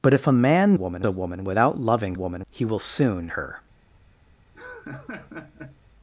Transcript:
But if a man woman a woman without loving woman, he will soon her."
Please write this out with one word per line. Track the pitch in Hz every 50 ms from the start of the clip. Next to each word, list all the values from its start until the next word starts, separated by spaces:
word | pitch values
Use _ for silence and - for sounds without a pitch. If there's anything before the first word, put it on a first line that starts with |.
But | - 131 139
if | 131 -
a | 151
man | 131 120 123 135 160 180 196 208
woman | 196 - 92 90 87 87 92
a | 107
woman | 92 92 92 87 90 90 95
without | 95 92 107 120 147 - -
loving | 123 113 120 117 107 95
woman, | 87 90 92 90 90 87 92 _
he | - - 123
will | 110 110 101
soon | - - - - 143 123 98 87 85 85
her." | - - 76 - - - _ _ _ _ _ _ _ _ _ _ _ _ _ _ _ _ _ _ _ - 494 508 494 453 - 294 - - - - 226 - - - - 165 - - _ - - - - _ _ - _ -